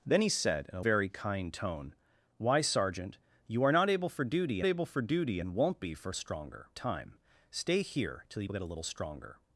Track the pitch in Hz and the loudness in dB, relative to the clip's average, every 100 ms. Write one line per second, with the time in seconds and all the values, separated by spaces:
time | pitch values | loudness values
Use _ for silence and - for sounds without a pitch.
0 | - 175 214 - 104 76 71 92 113 107 | 4 4 6 2 2 0 -4 0 4 4
1 | 95 - 104 98 87 - 98 80 69 - | 2 -2 -2 -2 -4 -4 -4 -4 -8 -14
2 | _ _ _ _ 110 147 151 120 95 90 | _ _ _ _ 2 4 4 2 2 -2
3 | 87 - _ _ - 113 135 160 196 190 | -8 -12 _ _ -4 2 6 6 4 2
4 | 180 - 123 165 175 98 185 175 165 143 | 0 -2 0 0 0 2 2 0 -2 -2
5 | 113 165 151 90 90 90 160 185 92 78 | 0 0 2 -2 -2 0 0 0 -6 -6
6 | 95 - - 82 71 - - - 127 80 | -8 -8 -6 -8 -8 -14 -16 -8 -4 -4
7 | 50 - _ _ _ - - 185 190 147 | -8 -18 _ _ _ -8 0 0 0 -2
8 | 90 64 - 110 98 98 87 82 82 - | -2 -4 -10 -8 -4 -4 -6 -6 -8 -6
9 | 85 71 - - _ | -8 -8 -14 -18 _